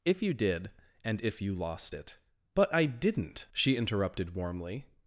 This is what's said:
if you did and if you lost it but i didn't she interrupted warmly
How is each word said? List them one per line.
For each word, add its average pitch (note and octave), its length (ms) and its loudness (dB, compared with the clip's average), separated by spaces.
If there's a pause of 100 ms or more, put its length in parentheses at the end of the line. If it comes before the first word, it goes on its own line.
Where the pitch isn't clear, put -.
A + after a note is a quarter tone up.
if F3+ 180 2
you G3 100 2
did G2 380 0 (320)
and A2 180 0
if A2 200 -2
you G2 140 0
lost E2+ 400 -4
it - 240 -10 (380)
but G3 180 4
i E3 120 4
didn't B2 680 -2
she C3+ 240 4
interrupted G2 580 0
warmly F2+ 540 -6 (180)